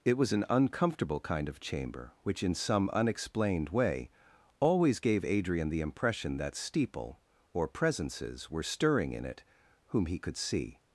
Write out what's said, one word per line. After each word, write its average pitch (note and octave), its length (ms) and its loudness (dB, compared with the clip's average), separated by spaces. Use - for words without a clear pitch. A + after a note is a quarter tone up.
It B2 140 4
was B2+ 160 4
an G#2 160 2
uncomfortable B2+ 680 2
kind D2+ 280 -2
of D2 120 -8
chamber B1+ 540 -6
which, G2 180 -2
in F2+ 140 2
some G2+ 360 0
unexplained G#2 760 0
way, E2 400 0
always E3 400 4
gave G#2+ 260 2
Adrian F2 440 0
the D#2 140 0
impression D#2 560 -2
that C#2+ 160 -4
steeple, - 680 -4
or E2 160 0
presences, C2+ 800 -4
were D#2+ 120 -2
stirring A2+ 500 2
in A#1+ 120 -6
it - 200 -10
whom G2 200 0
he E2 120 -4
could - 180 -6
see. - 440 -4